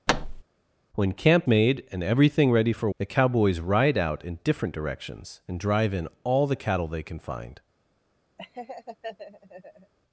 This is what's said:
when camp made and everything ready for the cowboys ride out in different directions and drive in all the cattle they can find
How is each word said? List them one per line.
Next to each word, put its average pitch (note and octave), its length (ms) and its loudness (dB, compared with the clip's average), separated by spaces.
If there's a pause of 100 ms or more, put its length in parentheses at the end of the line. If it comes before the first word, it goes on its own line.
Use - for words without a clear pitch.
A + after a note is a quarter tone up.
(920)
when G2 180 0
camp E3 360 4
made A#2 460 4
and F#2 100 -6
everything C3+ 480 4
ready A2+ 220 4
for A2 280 -2
the G2+ 60 -2
cowboys A2+ 560 2
ride A2 360 2
out D#2+ 260 -2
in F2 200 -8
different A2+ 320 -2
directions D2+ 720 -8
and F2+ 120 -6
drive G#2 340 0
in E2+ 140 -4 (160)
all C3 240 0
the C#3 100 -2
cattle F2+ 320 -2
they D#2+ 140 -6
can E2 140 -10
find A#1+ 440 -12 (2500)